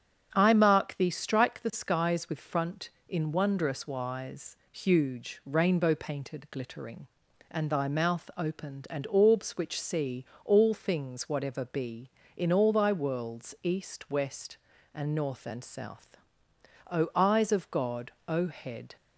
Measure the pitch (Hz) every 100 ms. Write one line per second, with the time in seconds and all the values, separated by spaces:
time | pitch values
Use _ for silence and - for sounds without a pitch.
0 | _ _ _ - 208 220 208 196 - -
1 | 180 - - 214 240 - 233 - - 165
2 | 170 170 - 147 - 175 165 - - _
3 | _ 175 156 165 202 196 151 131 - 131
4 | 123 127 131 139 - _ _ - 190 175
5 | 139 123 120 - - 151 175 180 165 156
6 | - 143 131 147 - 135 127 - 120 117
7 | 143 _ _ _ _ 160 151 147 139 151
8 | 170 175 - - 156 - 147 139 - 147
9 | 135 196 214 226 - - 165 - - 170
10 | 139 123 - - - 208 220 208 - 165
11 | 135 127 - 147 139 120 120 139 120 113
12 | 131 _ _ - 170 180 214 220 208 190
13 | 143 127 117 117 - - 175 190 - -
14 | - 143 139 - - - _ _ _ 147
15 | 143 151 143 127 - 117 - - 110 92
16 | _ - _ _ _ _ - - - 170
17 | 165 - 190 220 220 202 - 156 123 120
18 | 120 _ - 165 180 - 135 113 117 -
19 | _